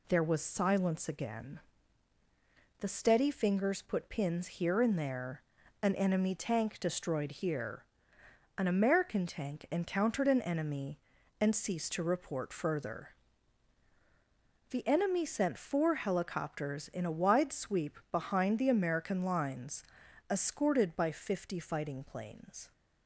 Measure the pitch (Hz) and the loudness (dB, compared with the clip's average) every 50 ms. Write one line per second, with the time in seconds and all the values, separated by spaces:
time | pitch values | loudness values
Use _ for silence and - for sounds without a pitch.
0 | _ - 180 170 160 160 165 151 - - - - 185 185 202 196 180 175 160 - | _ 2 2 2 4 2 0 0 -2 -6 -4 0 2 2 2 4 2 0 -2 -2
1 | - - 143 - 147 107 107 110 117 135 147 160 - _ _ _ _ _ _ _ | -4 -8 -6 -6 -8 -8 -8 -10 -12 -12 -14 -16 -18 _ _ _ _ _ _ _
2 | _ _ _ _ _ _ _ _ _ _ _ _ _ _ _ _ - 196 - - | _ _ _ _ _ _ _ _ _ _ _ _ _ _ _ _ -8 -6 -6 0
3 | - 226 226 226 277 285 285 - - 202 196 190 196 196 196 - - - - 180 | 4 6 6 6 4 2 0 0 0 2 2 2 0 0 -2 -4 -6 -4 -4 -4
4 | - _ - - 208 175 170 175 180 - - - 175 170 180 214 247 233 202 165 | -4 _ -4 -2 0 0 0 -2 -4 -8 -6 -2 0 0 2 4 4 2 2 0
5 | 151 139 131 127 127 131 143 - _ _ _ _ _ - _ _ - 202 190 - | 0 -2 -4 -6 -6 -8 -10 -12 _ _ _ _ _ -20 _ _ 0 0 2 2
6 | 196 190 190 185 185 185 185 - - - 233 226 220 214 - - - 175 - - | 2 2 2 2 0 0 -2 -4 -2 0 0 0 0 -2 -4 -4 -4 -4 -4 -2
7 | - 180 165 151 147 139 - - - 180 156 127 117 110 107 - - _ _ _ | -2 -2 -2 -2 -2 -4 -6 -4 -4 -2 -2 -2 -4 -6 -8 -12 -16 _ _ _
8 | _ _ _ - - - - _ _ _ _ - 190 180 180 190 208 240 320 370 | _ _ _ -20 -20 -20 -20 _ _ _ _ -2 0 2 4 4 4 6 6 4
9 | 359 - - 202 180 175 - - 143 143 147 - - - - 175 170 - - 196 | 2 0 -2 -4 -4 -4 -6 -8 -8 -8 -8 -12 -10 -6 -4 -4 -4 -2 0 0
10 | 208 233 - - 269 277 269 254 - 170 175 160 156 151 147 139 139 139 147 _ | 0 0 2 2 2 4 4 4 2 0 -2 -2 -2 -2 -4 -4 -6 -8 -8 _
11 | _ _ _ _ _ _ _ _ 214 214 220 - - - 180 156 - - - - | _ _ _ _ _ _ _ _ 2 2 2 0 -2 -4 -4 -4 -4 -6 -4 -2
12 | 165 170 180 180 - - 151 131 123 - - - - 160 156 147 - 110 - - | 0 0 -2 -2 -4 -6 -6 -6 -6 -6 -8 -2 -2 0 0 0 -4 -6 -10 -10
13 | - - - _ _ _ _ _ _ _ _ _ _ _ _ _ _ _ _ _ | -14 -18 -20 _ _ _ _ _ _ _ _ _ _ _ _ _ _ _ _ _
14 | _ _ _ _ _ _ _ _ _ _ _ _ _ _ - 247 - - 277 349 | _ _ _ _ _ _ _ _ _ _ _ _ _ _ -6 -2 2 4 4 4
15 | 403 392 359 359 320 - - - 196 175 117 - - - - 277 302 330 320 269 | 4 2 2 0 -2 -2 0 0 0 0 0 -6 -8 -2 2 4 4 4 2 2
16 | - 208 185 175 175 - - 156 151 147 - - 147 143 143 147 - - - 175 | 0 0 0 0 0 -2 -4 -4 -4 -4 -6 -6 -4 -4 -4 -6 -10 -8 -4 -4
17 | 180 170 160 160 180 196 214 262 311 269 - - - - 208 175 151 147 - - | -2 -2 0 2 4 6 6 6 4 2 -2 -10 -6 -2 0 0 0 -2 -6 -12
18 | - _ - 175 - - 202 185 185 196 220 220 262 269 254 214 180 165 165 165 | -8 _ -2 -2 -2 0 2 2 4 2 2 2 4 4 4 4 4 2 0 0
19 | - - 196 185 185 185 180 170 147 135 131 131 123 151 - - - - - - | -2 -2 -2 -2 0 0 0 0 0 0 -4 -6 -8 -10 -10 -12 -14 -18 -20 -20
20 | - - - - _ _ 196 190 - - - - 294 294 285 269 208 170 - - | -20 -20 -20 -20 _ _ -2 -2 -2 -4 -2 0 0 2 4 4 2 2 2 0
21 | 170 160 151 - - - 196 - - - 196 175 - - 165 151 151 147 139 131 | -2 -2 -2 -6 -4 -4 -4 -4 -4 -8 -8 -8 -4 -4 -4 -4 -4 -4 -8 -10
22 | 139 - - 127 110 104 107 - - 98 - - - - _ _ _ _ _ _ | -12 -10 -12 -12 -12 -12 -14 -18 -20 -18 -18 -18 -20 -20 _ _ _ _ _ _
23 | _ | _